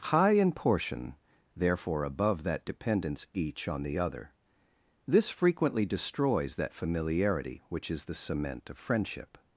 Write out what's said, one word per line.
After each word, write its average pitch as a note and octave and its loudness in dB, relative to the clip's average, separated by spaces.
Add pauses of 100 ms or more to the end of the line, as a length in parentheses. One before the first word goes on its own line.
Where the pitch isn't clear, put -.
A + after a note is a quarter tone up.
High F3+ 4
in G3+ 6
portion, D#2+ 0 (400)
therefore F2 2
above D2+ 0
that D#2+ -2
dependence E2+ -2
each D#2 -4
on C#2+ -4
the D2 -4
other C#2+ -4 (760)
this F#3+ 4
frequently D#3+ 2
destroys F#2 0
that - -4
familiarity E2 -2
which E2 -6
is D#2 -4
the E2 -10
cement D2 -6
of - -14
friendship. - -4 (200)